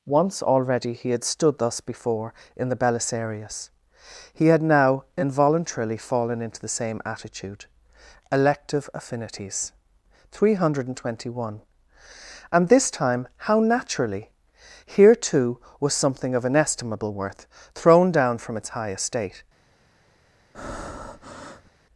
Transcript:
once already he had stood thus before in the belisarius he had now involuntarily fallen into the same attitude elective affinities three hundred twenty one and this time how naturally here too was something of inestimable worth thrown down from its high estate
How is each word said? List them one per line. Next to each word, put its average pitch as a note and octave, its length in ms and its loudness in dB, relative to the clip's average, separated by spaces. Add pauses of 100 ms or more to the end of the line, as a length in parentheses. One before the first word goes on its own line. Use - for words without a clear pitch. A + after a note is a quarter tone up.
once E3 340 0
already B2+ 520 0
he B2 180 -6
had A#2+ 120 -2
stood - 380 0
thus A#2 220 -2
before A2+ 520 -6 (220)
in B2+ 140 -4
the B2 80 -2
belisarius A2+ 920 -4 (640)
he D#3+ 140 2
had D#3+ 160 6
now C#3 400 4 (140)
involuntarily C#3 800 0
fallen A#2 440 -2
into A2+ 200 -10
the A2 80 -10
same A2 360 -6
attitude G#2+ 600 -12 (680)
elective C#3 640 0
affinities - 800 -10 (580)
three G#3 240 2
hundred C#3+ 400 -2
twenty A#2+ 460 -8
one A2 220 -8 (920)
and F3 160 4
this C4 240 6
time B2+ 340 0 (220)
how G#3+ 100 4
naturally F3+ 720 -2 (540)
here G#3 320 8
too B2 440 0 (200)
was C#3 140 0
something C3 400 -2
of A#2+ 100 0
inestimable B2 680 -2
worth G2 320 -8 (280)
thrown F3 380 6
down B2+ 240 2
from A2+ 220 -10
its - 120 -10
high A2 220 -8
estate G2 520 -6 (2500)